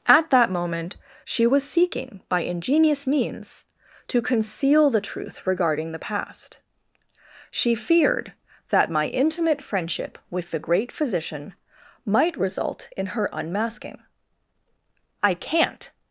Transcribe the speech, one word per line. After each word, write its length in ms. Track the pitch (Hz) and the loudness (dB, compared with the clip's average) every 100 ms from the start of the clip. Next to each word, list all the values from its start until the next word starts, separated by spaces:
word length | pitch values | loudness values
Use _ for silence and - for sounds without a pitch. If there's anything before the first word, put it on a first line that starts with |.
| - | 4
At 240 | 285 320 | 4 4
that 200 | 254 226 | 2 2
moment 460 | 180 175 170 165 - - - | -2 -2 -4 -6 -10 -20 -20
she 200 | - - | -6 2
was 240 | 233 277 269 | 4 4 2
seeking, 520 | - 349 - - 185 _ | 2 2 0 -8 -14 _
by 120 | 180 | -2
ingenious 640 | - 175 202 302 311 285 | -2 -4 2 4 4 2
means, 600 | 262 294 175 185 208 - _ _ _ - - | 2 0 0 -4 -10 -12 _ _ _ -20 -2
to 140 | 247 | -2
conceal 680 | 233 226 214 - 269 302 302 | 2 0 0 0 4 6 4
the 120 | 226 | 2
truth 440 | - - - - | -2 -8 -10 -6
regarding 460 | - 185 165 151 160 | -4 0 0 0 -4
the 80 | 160 | -8
past. 600 | - 208 - - - - _ _ _ _ _ _ - - - | -6 -6 -4 -8 -10 -16 _ _ _ _ _ _ -20 -20 -8
She 240 | - 240 | -2 0
feared 580 | 226 - 339 302 - - - _ _ _ | 0 2 4 4 0 -4 -18 _ _ _
that 220 | 190 165 | 2 2
my 160 | 160 | 0
intimate 560 | 151 - 302 330 330 294 | 0 0 0 2 0 0
friendship 580 | - 190 170 - - - _ | -2 -4 -2 -4 -6 -10 _
with 220 | 180 170 | -6 -4
the 80 | 160 | -6
great 320 | 170 175 240 | 0 0 0
physician 640 | - 285 185 - 147 151 - _ _ - _ | -2 -2 0 -4 -8 -10 -16 _ _ -20 _
might 320 | - 214 339 294 | 0 2 2 0
result 520 | 190 - - - - | -2 0 -4 -6 -12
in 120 | - 190 | -6 -4
her 220 | 220 214 | -2 -2
unmasking. 680 | 156 156 190 226 - - - _ _ _ _ _ _ _ _ _ _ _ _ | -4 -4 -2 -2 -4 -10 -14 _ _ _ _ _ _ _ _ _ _ _ _
"I 100 | 202 | -2
can't 580 | 175 - 277 135 - - _ _ | -2 -2 0 0 -2 -10 _ _